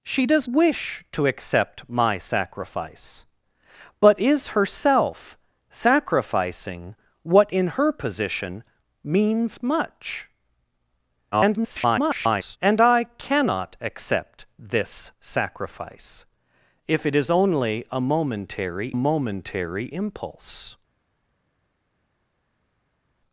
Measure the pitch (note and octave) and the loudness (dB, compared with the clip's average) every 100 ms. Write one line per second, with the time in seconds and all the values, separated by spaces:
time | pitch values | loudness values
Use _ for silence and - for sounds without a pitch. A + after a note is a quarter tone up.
0 | - - B3+ D#4 B3 C4 E4 - - - | -4 0 2 2 2 4 4 2 -8 -12
1 | _ - C#3+ - - B2+ G2+ - - A#2+ | _ 0 0 0 2 2 2 -4 -6 0
2 | A2+ G2 - A2 F2+ - F2+ F#2 D#2+ D#2+ | 2 0 -2 -2 -2 -8 -8 -6 -8 -12
3 | - - _ _ _ _ _ - - _ | -16 -18 _ _ _ _ _ -20 -20 _
4 | G#3 G3+ A#3 D4 - G#3+ G3 - C#4+ C4 | 6 6 4 2 2 0 0 0 2 4
5 | A2+ E2 - - _ _ _ - A#3 C#4 | 2 -2 -20 -20 _ _ _ 0 4 4
6 | - C#3+ - G#2 F2+ F2 - F2 F2 G#2 | 4 0 2 0 0 -4 -10 -10 -12 -16
7 | _ _ - F#3+ G3+ F#3+ F3+ - D4+ D4+ | _ _ 4 4 6 0 0 0 -2 0
8 | B2 G2 G2+ - F#2 F#2+ - _ _ _ | -6 -2 -4 -4 -8 -10 -14 _ _ _
9 | C#3+ F3+ G#3+ A3 A#3 - A#3+ D#4+ - _ | -2 0 2 0 -2 -4 -4 -2 -4 _
10 | - - - _ _ _ _ _ _ _ | -12 -12 -14 _ _ _ _ _ _ _
11 | _ _ _ - G3+ G#3+ A3+ - A#2+ A2+ | _ _ _ 2 2 2 -4 0 2 2
12 | D4+ - A2+ G#2 - - F#3+ G#3+ A#3+ A#3+ | 0 0 0 0 -4 -2 0 4 4 4
13 | A#3 - - C#4+ B3 F#2+ F2+ - A#2 - | -2 -12 -2 0 2 -2 -6 -8 -10 -8
14 | - F#2+ - - - - G#2 A2+ F#2+ - | -2 -2 -2 -20 -20 -20 -2 -2 -2 -8
15 | - _ - C3+ G#2 - G2 - - - | -14 _ -6 -4 -4 -6 -10 -10 -14 -14
16 | - - - _ _ _ _ _ - D#3+ | -16 -16 -18 _ _ _ _ _ -2 0
17 | C#3 C#3 C#3 F3 G3+ D#3 A#2 A2 - C3 | 2 0 2 2 4 2 0 -2 -4 -4
18 | B2+ D#3 D3+ G#2+ F#2+ - F#2 F2+ A#2+ B2 | 0 0 0 -4 -6 -6 -4 -4 -6 -2
19 | C#3 D#3+ B2 G2 - G2 E2+ F#2 B2+ D#3+ | 0 0 -2 -6 -6 -6 -6 -6 -8 -6
20 | G#3 - D#2+ - - - - - _ _ | -8 -8 -12 -12 -12 -12 -12 -18 _ _
21 | _ _ _ _ _ _ _ _ _ _ | _ _ _ _ _ _ _ _ _ _
22 | _ _ _ _ _ _ _ _ _ _ | _ _ _ _ _ _ _ _ _ _
23 | _ _ _ | _ _ _